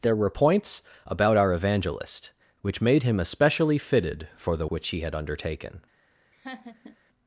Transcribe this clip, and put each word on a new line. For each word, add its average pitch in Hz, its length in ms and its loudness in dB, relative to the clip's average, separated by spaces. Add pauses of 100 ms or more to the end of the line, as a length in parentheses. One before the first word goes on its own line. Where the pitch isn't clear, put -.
There 113 140 2
were 104 160 0
points - 520 2 (240)
about 104 300 2
our 98 160 4
evangelist 92 800 -2 (300)
which 101 200 -4
made 123 220 4
him 110 180 2
especially 151 560 2
fitted - 580 -2
for 85 220 -4
the 78 120 -4
which - 200 -6
he 82 120 -6
had 78 140 -6
undertaken. 76 680 -8 (1500)